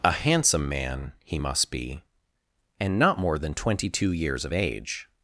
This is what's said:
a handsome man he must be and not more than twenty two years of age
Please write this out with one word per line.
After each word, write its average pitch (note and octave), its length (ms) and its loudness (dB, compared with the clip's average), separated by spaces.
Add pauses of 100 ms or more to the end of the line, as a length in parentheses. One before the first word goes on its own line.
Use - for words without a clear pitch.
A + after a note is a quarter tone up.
a F2 80 6
handsome C#3 560 2
man C2+ 460 -4 (100)
he - 140 -6
must C#2+ 360 -2
be C2 320 -8 (760)
and F#2+ 180 0
not E3 220 4
more E2+ 200 2
than D2 160 -4
twenty G#2+ 360 -2
two F#2+ 220 0
years D2+ 340 -2
of D2+ 80 -4
age C#2 560 -4 (160)